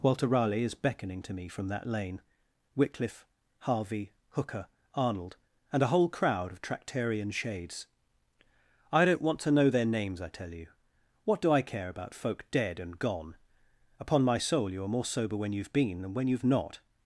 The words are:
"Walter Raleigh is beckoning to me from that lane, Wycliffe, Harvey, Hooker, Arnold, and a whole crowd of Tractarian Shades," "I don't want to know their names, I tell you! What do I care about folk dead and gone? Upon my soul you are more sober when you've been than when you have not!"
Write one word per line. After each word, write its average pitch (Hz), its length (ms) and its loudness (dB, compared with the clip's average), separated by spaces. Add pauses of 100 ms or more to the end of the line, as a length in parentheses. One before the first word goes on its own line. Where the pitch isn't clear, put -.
"Walter 131 220 4
Raleigh 117 380 2
is 117 100 -2
beckoning 95 480 -4
to - 120 -10
me 90 140 -8
from 98 200 -6
that 101 180 -4
lane, 101 360 -4 (540)
Wycliffe, - 520 -2 (320)
Harvey, 110 540 -2 (160)
Hooker, 113 380 -6 (280)
Arnold, 104 420 -2 (340)
and 135 120 4
a 131 40 4
whole 170 220 4
crowd 98 420 0
of 92 80 -14
Tractarian 117 720 -4
Shades," 98 560 -8 (1040)
"I 165 140 6
don't 180 160 4
want 156 200 0
to 156 100 0
know 143 180 8
their 120 160 4
names, 104 340 -2
I 87 100 -8
tell 85 260 -12
you! 82 140 -14 (540)
What 214 160 2
do 165 120 4
I 143 100 6
care 101 260 -6
about 92 280 -10
folk - 340 -6
dead 101 300 0
and 87 180 -8
gone? 82 380 -4 (640)
Upon 143 240 4
my 120 160 4
soul 117 320 0
you 95 120 -6
are 98 100 -2
more 123 120 0
sober 107 320 -2
when 104 160 -2
you've 101 180 -4
been 104 300 0
than 95 140 -8
when 131 120 0
you 127 80 4
have 120 80 -6
not!" 123 360 2 (260)